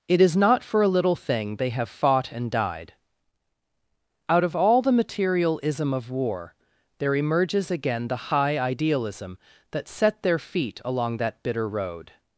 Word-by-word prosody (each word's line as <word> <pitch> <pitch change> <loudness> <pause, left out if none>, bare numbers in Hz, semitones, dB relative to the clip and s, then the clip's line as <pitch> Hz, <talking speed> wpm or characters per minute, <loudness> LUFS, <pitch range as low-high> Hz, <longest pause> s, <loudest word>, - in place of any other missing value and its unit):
It 180 +1 +4
is 185 -2 +7
not 200 +6 +5
for 215 - +1
a 205 - +5
little 180 -1 +3
thing 105 -8 -4
they 130 +2 -1
have 120 -1 -4
fought 135 -2 +1
and 120 0 -6
died. - - -3 1.4
Out 170 +2 +5
of 180 - -1
all 230 +6 +5
the 265 +1 +2
material 185 -8 +1
ism 150 -1 -2
of 130 -2 -5
war 120 -10 -4 0.4
there 140 0 0
emerges 170 +6 +1
again 130 -9 -2
the 125 +3 -6
high 145 0 +2
idealism 125 -8 -2 0.3
that - - -6
set 215 0 0
their 170 -4 +2
feet 140 - -5
along 120 -2 -2
that 115 -2 -4
bitter 115 -2 -2
road. 95 -6 -7
140 Hz, 165 wpm, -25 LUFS, 120-180 Hz, 1.4 s, is